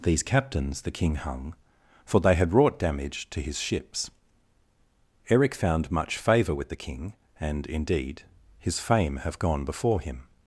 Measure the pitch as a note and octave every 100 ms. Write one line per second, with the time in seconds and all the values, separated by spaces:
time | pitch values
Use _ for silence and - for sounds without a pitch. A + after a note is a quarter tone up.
0 | F#2 D#2+ - C3 - E2 C#2 C2+ - -
1 | E2+ D2+ D2+ C2 C#2+ - _ _ _ _
2 | - G#2 F#2+ F2 F2 G#2+ C#3+ - F2 C#2+
3 | C#2+ - - - C#2+ C#2+ - A2 - -
4 | - _ _ _ _ _ _ _ _ _
5 | _ _ - A#2+ C#3 - F2+ D#2+ - D#2+
6 | - - - A2+ A2 D2 C#2 - - C2
7 | F#2 - _ _ D#2 D2 D2 D#2 D#2 E2+
8 | C2 - - _ - - F2+ - - A2+
9 | D#2 C2+ D#2+ - F2 D2 C#2+ - A#2+ G2+
10 | F2 C#2 - _